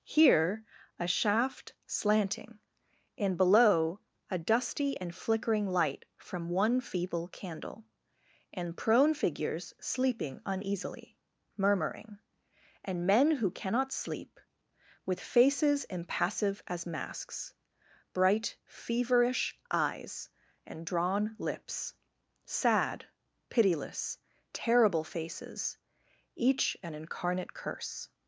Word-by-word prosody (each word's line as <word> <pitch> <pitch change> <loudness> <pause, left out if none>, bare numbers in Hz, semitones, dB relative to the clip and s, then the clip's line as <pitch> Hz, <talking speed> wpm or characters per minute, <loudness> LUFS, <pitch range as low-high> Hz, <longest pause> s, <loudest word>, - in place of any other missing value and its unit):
Here 215 - +5 0.4
a 175 - -1
shaft, 220 +7 +1
slanting, 210 +1 0 0.6
and 195 -6 0
below 190 -3 +5 0.3
A - - +1
dusty 245 - 0
and 175 -2 -5
flickering 220 +1 0
light 170 -6 0
from 170 -2 -6
one 215 +8 +3
feeble 175 -5 -3
candle 180 +4 -9 0.7
And 175 -3 -4
prone 260 +11 +5
figures 300 -1 -2
sleeping 250 - -1
uneasily, 195 0 -4 0.4
Murmuring, 205 +1 0 0.7
And 180 -2 -3
men 275 +10 +5
who 205 -7 0
cannot 250 +9 -1
sleep, - - -5 0.7
With 185 -1 -2
faces 280 +3 +4
impassive 190 +3 -1
as 175 -1 -4
masks, 155 -4 -6 0.6
Bright, 190 +5 +2
feverish 245 +1 +1
eyes, - - -2 0.4
and 165 +1 -10
drawn 195 +5 0
lips, - - -4 0.5
Sad, - - +1 0.4
pitiless, 190 - +1 0.3
terrible 220 -9 +4
faces, 165 0 -5 0.6
Each 260 +2 +2
an 165 -2 -6
incarnate 175 +4 -3
curse. - - -6
200 Hz, 95 wpm, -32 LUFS, 175-235 Hz, 0.7 s, Here